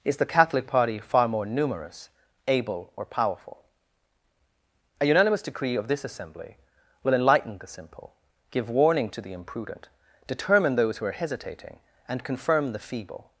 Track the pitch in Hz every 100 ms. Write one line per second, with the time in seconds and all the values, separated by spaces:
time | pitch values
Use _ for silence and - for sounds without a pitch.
0 | 135 143 139 170 160 131 - 131 117 107
1 | - 127 117 113 104 123 147 92 78 -
2 | - _ _ _ - 131 113 90 87 -
3 | 101 - 110 90 - - _ _ _ _
4 | _ _ _ _ _ _ _ _ _ _
5 | 147 160 214 208 - - 131 120 110 143
6 | 135 - 85 82 82 - _ _ _ _
7 | 135 127 127 147 - 98 - - 80 -
8 | - _ _ _ _ 127 113 120 151 160
9 | 110 - 98 90 90 117 107 - - _
10 | _ _ - - - 202 165 123 113 107
11 | 104 - 160 139 - 80 - - _ _
12 | - 127 - 127 - 156 143 107 - 120
13 | 95 - - _